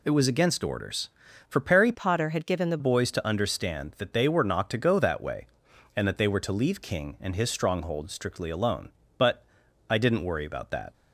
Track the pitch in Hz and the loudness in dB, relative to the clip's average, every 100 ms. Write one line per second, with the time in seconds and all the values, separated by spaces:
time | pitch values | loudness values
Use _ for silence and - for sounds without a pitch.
0 | 160 147 135 127 175 - 73 60 50 - | 2 4 4 2 2 2 -4 -4 -6 -8
1 | - _ - - _ 139 - 185 233 233 | -10 _ -20 -20 _ -2 6 6 6 2
2 | 190 170 156 160 160 180 175 160 139 123 | 0 0 0 -2 -2 0 0 0 4 4
3 | 123 - - 107 101 - 95 76 73 - | 2 0 -2 0 0 -2 -4 -4 -8 -10
4 | 92 113 143 165 107 90 98 117 160 196 | -4 0 2 2 2 0 -2 -2 2 2
5 | 107 67 67 52 - _ _ - - - | 2 0 -6 -8 -12 _ _ -20 -8 -2
6 | 98 95 104 98 - 101 147 196 - 82 | 0 2 2 2 -2 0 0 -2 -8 -8
7 | 73 - 95 90 120 - 98 90 80 76 | -8 -8 -8 -4 -4 0 0 0 -4 -8
8 | 78 - - - 82 82 117 71 - _ | -8 -10 -10 -8 -6 -2 -2 -2 -10 _
9 | _ _ 120 - _ _ _ _ - 113 | _ _ 0 0 _ _ _ _ -2 2
10 | 120 113 90 80 76 65 57 65 50 _ | 4 2 -2 -4 -4 -8 -6 -8 -8 _
11 | _ | _